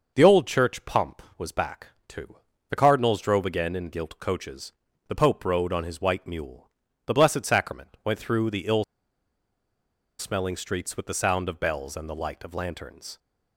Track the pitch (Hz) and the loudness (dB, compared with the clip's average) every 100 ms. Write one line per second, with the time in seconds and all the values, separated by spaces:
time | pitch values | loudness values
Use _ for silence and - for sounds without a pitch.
0 | _ - 170 196 123 - 127 - - 117 | _ 8 8 8 4 2 2 0 -2 0
1 | 78 - - - 82 - 85 - - _ | 0 -8 -20 -10 -6 -4 -4 -8 -20 _
2 | _ - - - _ _ _ - 143 143 | _ -14 -14 -20 _ _ _ 4 6 6
3 | 120 101 - 101 92 85 85 92 87 85 | 2 0 2 2 2 -2 -2 -4 -6 -8
4 | 80 - - 90 - 67 - _ _ _ | -8 -6 -4 -4 -6 -14 -18 _ _ _
5 | _ 101 151 - 95 90 90 87 85 82 | _ 2 2 2 0 0 0 -2 -4 -4
6 | 95 92 - 82 67 62 _ _ _ _ | -2 -2 -6 -10 -10 -16 _ _ _ _
7 | - 123 151 143 - 107 - 64 67 - | -4 4 4 2 0 0 0 -14 -16 -8
8 | 104 110 - 113 113 101 95 110 104 _ | -6 -4 -2 0 0 -2 0 0 -2 _
9 | _ _ _ _ _ _ _ _ _ _ | _ _ _ _ _ _ _ _ _ _
10 | _ - - 98 92 90 - 95 - - | _ -16 -6 -4 -2 -6 -4 -6 -4 -10
11 | - 95 98 92 90 85 85 73 69 80 | -8 -2 0 0 -2 -2 -2 -2 -6 -10
12 | 80 78 78 73 85 87 90 76 65 67 | -10 -6 -6 -8 -10 -6 -6 -8 -14 -16
13 | - - _ _ _ | -18 -18 _ _ _